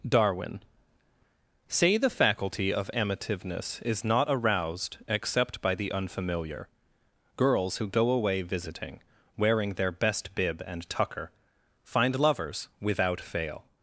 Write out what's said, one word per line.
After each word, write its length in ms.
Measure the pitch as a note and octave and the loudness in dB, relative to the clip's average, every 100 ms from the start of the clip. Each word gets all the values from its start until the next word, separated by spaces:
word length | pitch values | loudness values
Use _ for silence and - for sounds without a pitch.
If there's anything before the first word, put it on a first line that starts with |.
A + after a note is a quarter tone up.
| - | 4
Darwin 540 | A#2+ G#2 F#2 - G2+ - _ _ _ _ _ _ _ _ _ _ | 4 4 2 -6 -8 -14 _ _ _ _ _ _ _ _ _ _
say, 300 | - F3 G#3+ | 2 4 4
"The 120 | B3 | 2
faculty 640 | - A#2 G#2 G2 - F#2+ | 4 4 4 -2 0 0
of 160 | F#2+ G2 | 0 -2
amativeness 880 | A#2+ G#2 G2 - G2 F#2 F2 - - | 0 0 -2 -2 -4 -4 -6 -6 -6
is 200 | A#2 G#2+ | -4 -2
not 240 | A2 A2+ D3 | 2 2 4
aroused 680 | C3+ A2+ G2 E2 F2 - - - | 2 2 2 0 -4 -8 -10 -4
except 540 | G#2+ - B2 B2+ - | -4 0 0 0 0
by 140 | F#2+ | -2
the 160 | F#2 G2+ | 0 -2
unfamiliar." 800 | F#2+ F#2 - F#2 E2+ D#2+ D2 - _ _ _ _ _ _ - | -2 -4 -4 -2 -2 -4 -8 -12 _ _ _ _ _ _ 0
Girls 420 | C3 A#2 F#2 - | 2 2 0 -2
who 120 | G#2 | 0
go 220 | A#2 A#2+ | 2 2
away 320 | B2+ G#2 F#2+ | 2 2 0
visiting, 600 | F2 F#2 E2+ - D2 - _ _ _ - | 0 -4 -4 -10 -12 -12 _ _ _ 0
wearing 360 | G#2+ A2+ G2+ | 2 2 0
their 180 | F#2+ F#2+ | 0 -2
best 440 | F2 A2 G#2+ - - | 2 0 0 -6 -2
bib 260 | F2+ D#2+ E2+ | -2 -2 -8
and 220 | F2 - | -8 -6
tucker, 420 | - G2+ - D#2+ _ _ _ _ _ | -2 -2 -4 -12 _ _ _ _ _
find 340 | - A#2+ B2 B2+ | -4 2 2 4
lovers 500 | D3+ B2+ D#2 - - _ | 2 2 -4 -6 -12 _
without 400 | G#2 G2 F#2 F2+ | -2 2 2 0
fail. 460 | - E2+ D#2+ D2+ _ _ | -4 -4 -4 -6 _ _